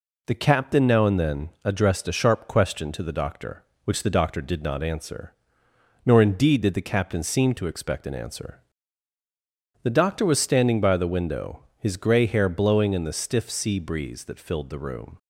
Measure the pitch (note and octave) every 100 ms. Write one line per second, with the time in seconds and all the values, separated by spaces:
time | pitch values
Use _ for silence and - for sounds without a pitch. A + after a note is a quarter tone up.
0 | _ _ - A#2 - C#3 C3 D3 B2+ A2+
1 | G#2 F#2+ D#2 C#2+ D#2+ _ G2+ G2 G#2 F#2
2 | - F2 B2 A2 - A2+ F#2 - D2+ D#2
3 | E2 D#2 D2 - - - _ _ - -
4 | G#2+ F2+ D#2+ E2+ C#2 E2+ D2+ C#2 D#2+ D#2+
5 | - - - _ _ _ _ _ _ _
6 | - A#2 G#2+ F#2+ C#3+ C#3 G2+ F#2 - G2+
7 | F2+ F2 D#2 - C3 A#2+ E2+ - - C2+
8 | - C2 A#1 - - - _ _ _ _
9 | _ _ _ _ _ _ _ _ B2 A#2+
10 | F#3 - G3+ C#3 - C3 B2 A2+ G2 F#2
11 | F2 F2+ E2+ C2 G1+ - _ _ A2 F2+
12 | A2 A#2+ A#2 A2 G2 F2 G#2 G#2+ G#2 F#2+
13 | D#2 - - A#2+ - - A2+ F#2+ E2 D#2+
14 | B1+ A#1+ - - - E2 C2+ D2+ C#2 A#1+
15 | A1 -